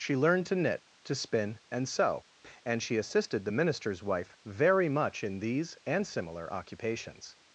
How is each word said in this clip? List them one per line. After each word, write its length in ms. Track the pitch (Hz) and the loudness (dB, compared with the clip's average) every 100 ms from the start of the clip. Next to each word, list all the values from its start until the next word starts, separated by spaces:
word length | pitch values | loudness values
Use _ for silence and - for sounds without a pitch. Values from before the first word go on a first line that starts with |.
She 140 | - | 0
learned 320 | 139 151 185 180 | 4 6 4 2
to 100 | 185 | 2
knit, 260 | 143 85 _ _ | 2 0 _ _
to 100 | - | -6
spin, 460 | 139 - 117 104 107 _ | -6 0 0 0 -6 _
and 160 | 120 | -4
sew, 400 | 131 - 156 71 - _ - - | -2 2 2 0 -8 _ -20 -10
and 160 | - 117 | -2 -2
she 180 | - 113 | 2 0
assisted 460 | 104 208 208 110 | 2 0 2 -2
the 60 | 98 | 0
minister's 540 | 110 170 143 - 92 | 2 2 0 -4 -4
wife 340 | 98 90 90 - | -2 -2 -2 -12
very 460 | 110 98 160 190 170 | -12 2 4 4 2
much 340 | 135 120 - | 2 0 -2
in 160 | 107 95 | -4 -2
these 380 | 110 131 170 - - | -2 -2 -4 -8 -4
and 200 | 180 208 | -2 -2
similar 460 | 127 85 85 82 | -4 -6 -8 -8
occupations. 880 | 95 - - 113 113 - - - - _ | -8 -10 -6 -4 -4 -8 -16 -20 -20 _